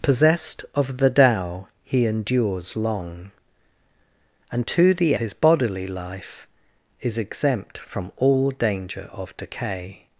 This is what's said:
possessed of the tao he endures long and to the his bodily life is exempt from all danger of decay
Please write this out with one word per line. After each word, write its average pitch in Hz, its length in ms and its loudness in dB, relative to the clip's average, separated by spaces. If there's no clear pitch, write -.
possessed 151 720 2
of 131 240 -2
the 131 140 4
tao 98 560 4
he 123 240 2
endures 107 680 0
long 98 580 -4
and 120 160 -2
to 185 280 4
the 170 220 2
his 113 160 -4
bodily 117 560 2
life 92 580 -10
is 113 180 -2
exempt 113 580 -2
from - 380 -8
all 135 360 2
danger 95 600 -4
of 95 220 -10
decay 95 680 -8